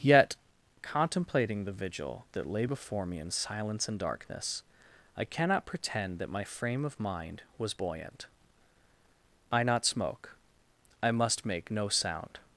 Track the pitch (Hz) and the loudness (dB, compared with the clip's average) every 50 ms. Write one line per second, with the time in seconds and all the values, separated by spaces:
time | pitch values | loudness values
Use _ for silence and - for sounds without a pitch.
0 | - 135 143 139 - - - - _ _ _ _ _ _ _ - - - - 147 | 10 10 10 10 10 8 0 -12 _ _ _ _ _ _ _ -16 -14 -4 0 0
1 | 160 165 - 185 170 - - 139 120 107 107 101 98 101 98 101 98 92 - - | 0 2 2 -2 -2 2 2 2 2 2 0 -4 -4 -4 -4 -4 -6 -6 -4 -6
2 | 73 69 62 - - _ - 101 65 71 98 107 117 123 139 - - - 104 104 | -6 -6 -6 -8 -12 _ -6 -6 -4 -2 -2 -2 0 -2 -2 -6 -6 -6 -4 -4
3 | 95 90 87 80 78 87 - - - - 107 107 107 107 110 107 - - 110 95 | -4 -4 -6 -6 -6 -4 -4 -4 -4 -4 -4 -4 -4 -4 -2 -4 -4 -4 -4 -2
4 | - 78 57 - - - - - - - - - - _ - - - - - - | -2 -4 -4 -4 -8 -10 -10 -8 -6 -6 -6 -8 -10 _ -20 -20 -20 -20 -20 -20
5 | - - _ - - - - - 165 180 196 - - - - 170 - - - 110 | -20 -14 _ -6 -6 -4 -2 0 2 2 2 0 0 -4 -8 -6 -6 -4 -2 -2
6 | 98 95 90 87 98 - 92 101 98 - - - - 120 120 131 147 147 - - | -2 -2 -4 -6 -6 -4 -4 -4 -6 -6 -6 -4 -2 -2 0 -2 -2 -4 -4 -4
7 | 107 101 92 85 80 82 85 - - - - - 113 104 - - 98 87 80 80 | -4 -4 -2 -4 -6 -8 -10 -12 -16 -20 -6 -6 -4 -4 -2 -2 -4 -4 -4 -6
8 | 78 85 - - - - _ _ - _ _ _ _ _ _ _ _ _ _ _ | -10 -12 -14 -16 -18 -18 _ _ -20 _ _ _ _ _ _ _ _ _ _ _
9 | _ _ _ _ _ _ _ _ _ _ 123 120 120 123 120 117 - - - 120 | _ _ _ _ _ _ _ _ _ _ 2 4 4 4 4 4 2 0 0 2
10 | 98 67 - - - - - _ _ _ _ _ _ _ _ _ _ - - _ | -2 -2 -2 -6 -14 -20 -20 _ _ _ _ _ _ _ _ _ _ -20 -6 _
11 | - 117 117 117 117 113 - - - 117 92 85 - - 107 107 104 101 - - | 2 2 4 4 4 2 2 -2 0 -2 -2 -2 -2 -2 -2 -2 0 0 0 0
12 | - 92 82 80 - - - - - _ _ | 0 0 -4 -4 -8 -10 -14 -20 -20 _ _